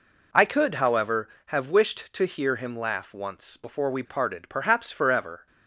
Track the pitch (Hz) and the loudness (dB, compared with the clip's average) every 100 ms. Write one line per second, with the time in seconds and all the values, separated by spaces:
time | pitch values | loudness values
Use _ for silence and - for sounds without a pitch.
0 | _ _ _ - 214 285 294 139 127 117 | _ _ _ 2 4 4 0 2 2 2
1 | 107 113 107 - - 147 131 185 214 - | 2 -2 -4 -18 -4 -4 4 4 4 -2
2 | - - 185 - 135 123 123 117 113 98 | -12 -2 -2 0 0 0 -4 -4 -2 -2
3 | - 101 98 95 - - - - 139 131 | -6 -8 -8 -8 -16 -14 -10 -2 0 -2
4 | 123 143 120 90 - 135 196 233 - - | -4 -2 -2 -2 -8 -4 0 0 -2 0
5 | 139 123 85 85 _ _ | 2 2 -2 -14 _ _